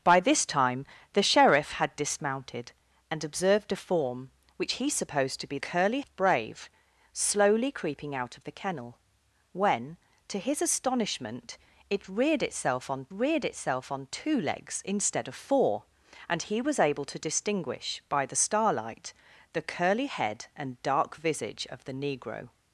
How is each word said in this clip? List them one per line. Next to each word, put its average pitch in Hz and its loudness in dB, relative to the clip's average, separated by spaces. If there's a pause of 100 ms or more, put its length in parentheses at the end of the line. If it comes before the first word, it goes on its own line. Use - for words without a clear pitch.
By 180 8
this 262 4
time 131 0 (280)
the 202 4
sheriff 185 6
had - -2
dismounted, 135 -6 (400)
and 160 -4
observed 190 2
a 196 0
form, 131 -2 (260)
which - -4
he 269 -2
supposed - 0
to - -8
be 143 -6
curly 202 0
of - -14
Brave, 139 0 (420)
slowly 214 4
creeping 147 -6
out 123 -6
of 139 -20
the 147 -12
kennel; 131 -8 (500)
when, 165 0 (320)
to 202 -4
his 277 -2
astonishment, 208 -2 (320)
it 202 -2
reared 240 2
itself - -2
on 135 -6
reared 247 0
itself - -4
on 135 -8
two 302 0
legs - -4
instead 190 -2
of 127 -12
four, 147 2 (440)
and 170 -2
he 214 -2
was 262 0
able 147 2
to - -10
distinguish, 156 -4
by 139 0
the - 0
starlight, 170 0 (400)
the 156 -2
curly 208 0
head 113 -4 (100)
and 131 -10
dark 147 0
visage 147 -4
of 143 -14
the 135 -10
negro. 127 -6 (240)